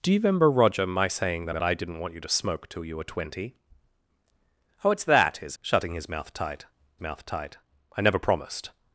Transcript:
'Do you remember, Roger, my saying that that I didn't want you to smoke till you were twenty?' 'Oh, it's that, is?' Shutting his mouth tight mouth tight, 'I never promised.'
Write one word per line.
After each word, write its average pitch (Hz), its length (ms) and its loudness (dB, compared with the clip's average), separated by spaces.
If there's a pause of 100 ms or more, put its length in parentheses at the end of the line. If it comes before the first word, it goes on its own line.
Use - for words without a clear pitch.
'Do 180 100 2
you 202 80 4
remember, 190 300 4
Roger, 110 380 4
my 92 200 0
saying 87 380 -2
that 82 100 -4
that 82 100 -2
I 87 120 2
didn't 85 260 -6
want 85 140 -8
you 82 80 -12
to - 80 -12
smoke - 400 -4
till 85 160 -10
you 80 100 -8
were 80 80 -8
twenty?' 90 520 -8 (1300)
'Oh, 202 80 4
it's 202 120 -2
that, 117 400 4
is?' 73 180 -12
Shutting 87 320 0
his 82 160 -8
mouth 78 240 -8
tight 73 320 -8 (360)
mouth 78 240 -8
tight, 73 320 -8 (400)
'I 104 60 -2
never 101 180 6
promised.' - 520 -2 (220)